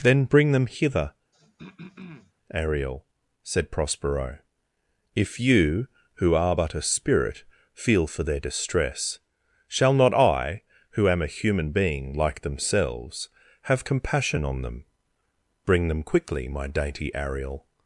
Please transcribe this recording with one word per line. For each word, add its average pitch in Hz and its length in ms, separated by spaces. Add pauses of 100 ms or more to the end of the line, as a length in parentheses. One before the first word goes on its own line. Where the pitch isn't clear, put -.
"Then 131 240
bring 147 260
them 131 140
hither, 117 480 (1400)
Ariel," 71 520 (380)
said - 280
Prospero: 69 680 (760)
"if - 240
you, 113 480 (280)
who 87 180
are 87 220
but 82 200
a 78 100
spirit, - 600 (300)
feel 95 340
for - 160
their 73 160
distress, - 800 (480)
shall 131 260
not 131 220
I, 85 500 (280)
who 101 180
am 90 140
a 73 120
human 90 380
being 71 420
like 76 260
themselves, 67 880 (340)
have - 220
compassion 131 600
on 65 180
them? 58 220 (800)
Bring 87 240
them 78 140
quickly, 73 480
my 69 180
dainty 71 480
Ariel." 67 520 (180)